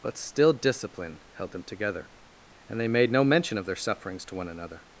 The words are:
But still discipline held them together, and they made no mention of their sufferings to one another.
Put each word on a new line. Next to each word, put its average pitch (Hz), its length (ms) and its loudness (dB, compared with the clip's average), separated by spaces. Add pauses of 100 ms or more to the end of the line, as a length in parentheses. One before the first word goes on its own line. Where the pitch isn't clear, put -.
But - 160 -6
still 151 360 4
discipline 92 680 -4 (100)
held 92 180 -8
them 90 120 -10
together, 95 460 -6 (580)
and 113 120 -6
they 117 80 0
made 117 240 4
no 131 120 6
mention 143 340 4
of 95 80 -4
their 95 100 -2
sufferings 95 500 -6
to - 100 -12
one 92 120 -4
another. 85 360 -12 (160)